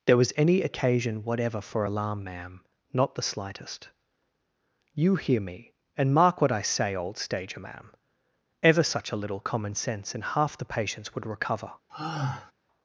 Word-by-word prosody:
There 125 -1 +8
was 125 -1 +4
any 175 +5 +5
occasion 120 -4 0
whatever 115 -1 -2
for 105 +1 -3
alarm, 105 0 -3
ma'am! 90 0 -12 0.3
Not - - +2
the - - -6
slightest. 100 -2 -6 1.1
"You 185 +5 +4
hear 125 -9 +1
me, 95 +4 -11 0.2
and 140 -1 +3
mark 175 +2 +6
what 140 -4 +5
I 105 - -1
say 100 -1 +1
old 90 -1 -6
stager, - - -5
ma'am! - - -15 0.7
Ever 165 0 +8
such - - -1
a - - -2
little 105 -1 -5
common 105 -2 -4
sense, 105 -1 -4
and 120 - -7
half 150 +5 0
the - - -6
patients 110 -1 -4
would - - -6
recover!" 110 -3 -4
110 Hz, 160 wpm, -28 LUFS, 100-130 Hz, 1.1 s, There